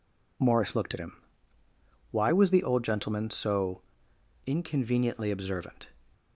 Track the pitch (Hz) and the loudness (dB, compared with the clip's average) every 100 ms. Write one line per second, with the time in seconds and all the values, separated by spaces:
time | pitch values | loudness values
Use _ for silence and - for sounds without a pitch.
0 | _ _ _ _ 127 117 101 117 98 95 | _ _ _ _ 2 4 2 -2 -4 -6
1 | 85 - _ _ _ _ _ _ _ _ | -8 -14 _ _ _ _ _ _ _ _
2 | _ 110 107 180 190 180 - 123 120 107 | _ 0 2 4 4 4 2 0 0 -2
3 | - 107 110 - 110 101 95 92 _ _ | -2 -4 -4 -4 0 0 0 -6 _ _
4 | _ _ _ _ - 156 165 143 117 123 | _ _ _ _ -6 -6 -2 -4 0 0
5 | 120 - 107 98 95 92 85 - - - | 0 -2 -4 -2 -4 -6 -8 -16 -20 -20
6 | - _ _ | -20 _ _